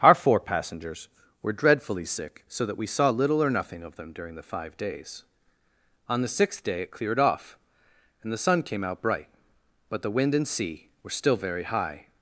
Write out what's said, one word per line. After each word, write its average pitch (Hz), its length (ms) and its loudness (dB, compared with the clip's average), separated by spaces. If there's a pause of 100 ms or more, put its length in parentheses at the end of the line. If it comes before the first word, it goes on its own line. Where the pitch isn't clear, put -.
Our 135 140 12
four 120 240 4
passengers 82 680 -6 (340)
were 107 100 -4
dreadfully 113 520 2
sick, - 420 -6
so - 180 -4
that 101 120 -6
we 107 100 -4
saw 143 240 2
little 143 320 2
or 139 80 2
nothing 90 320 -4
of 80 140 -14
them 80 160 -14
during 85 200 -10
the 80 100 -14
five 80 320 -10
days. 78 480 -10 (840)
On 120 120 0
the 127 60 -2
sixth - 360 0
day 90 180 -4
it 92 100 -8
cleared 113 300 -2
off, 123 380 0 (640)
and 113 100 -6
the 110 60 -4
sun 180 240 2
came 98 220 -6
out 92 180 -6
bright, 101 260 -2 (600)
but 110 100 -4
the 107 100 -4
wind 135 240 0
and 147 140 0
sea 82 400 -6 (140)
were 98 80 -14
still - 260 2
very 90 280 -4
high. 87 440 -6 (140)